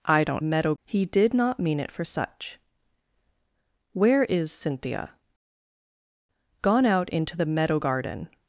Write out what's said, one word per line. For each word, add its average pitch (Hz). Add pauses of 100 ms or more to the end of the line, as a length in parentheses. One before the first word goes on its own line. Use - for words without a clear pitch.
"I 156
don't 147
meadow. 156
He 196
did 202
not 247
mean 156
it -
for -
such. - (1300)
Where 247
is 165
Cynthia?" - (1500)
"Gone 247
out 185
into 160
the 170
meadow 156
garden. 131 (180)